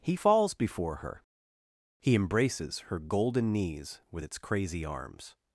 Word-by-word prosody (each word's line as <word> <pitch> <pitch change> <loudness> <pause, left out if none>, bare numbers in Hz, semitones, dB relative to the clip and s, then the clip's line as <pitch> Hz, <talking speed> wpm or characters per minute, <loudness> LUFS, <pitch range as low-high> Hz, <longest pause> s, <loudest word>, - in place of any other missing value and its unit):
He 165 - 0
falls 210 +3 +5
before 90 -8 -3
her. - - -11 0.8
He 130 - +4
embraces 110 +5 +1
her 90 - -4
golden 110 +8 +1
knees 85 -9 -4
with 85 -2 -8
its 75 - -9
crazy 90 -5 -3
arms. 75 -1 -10
100 Hz, 140 wpm, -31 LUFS, 80-125 Hz, 0.8 s, falls